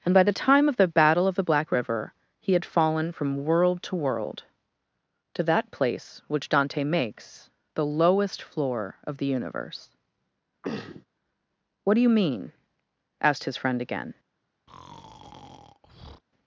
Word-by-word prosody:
And 180 - +3
by 190 -1 +8
the 205 +2 +2
time 280 +7 +5
of 285 -4 0
the 195 - +6
Battle 165 +2 +5
of 190 - 0
the 195 - 0
Black 155 -3 +1
River 115 -3 -2 0.3
he 200 -4 0
had 175 -1 +2
fallen 160 0 +1
from 140 -3 -4
world 175 +3 +2
to - - -5
world 145 -6 -4 0.9
to - - -1
that - - +1
place - - -4
which 150 -2 -4
Dante 140 +1 +1
makes 145 -7 -4 0.3
the 155 - 0
lowest 175 +7 +2
floor 125 - -4
of 145 -2 -9
the 140 - -2
universe." 125 - -6 1.9
"What 205 +2 +3
do - - +4
you 245 -1 +5
mean?" 195 - +1 0.7
asked 150 -2 +2
his 135 - -4
friend 125 -2 -2
again. 125 - -7
160 Hz, 140 wpm, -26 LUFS, 140-185 Hz, 1.9 s, by